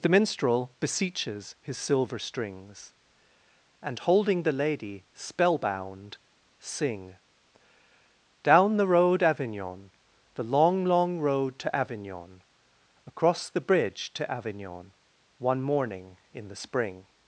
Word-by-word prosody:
The 175 - +2
minstrel 130 - +3
beseeches 110 - -3
his 135 -4 -9
silver 130 -3 0
strings, 100 -4 -9 0.9
And 120 - -6
holding 195 0 +3
the 160 -2 +1
lady 135 -9 -3
spellbound, 100 - -2 0.4
sing: 100 -10 -5 1.3
Down 200 +5 +7
the 200 -1 +3
road 180 +1 +5
Avignon, 100 - -1 0.4
The - - -5
long, 165 +9 +4
long 175 -1 +2
road 135 -3 -1
to - - -3
Avignon, 95 -8 -6 0.6
Across - - +1
the - - -3
bridge - - 0
to - - -5
Avignon, 100 -5 -9 0.4
One 130 +1 0
morning 115 -10 -3 0.2
in 105 - -13
the 100 - -15
spring. 100 -6 -5
125 Hz, 110 wpm, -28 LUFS, -, 1.3 s, Down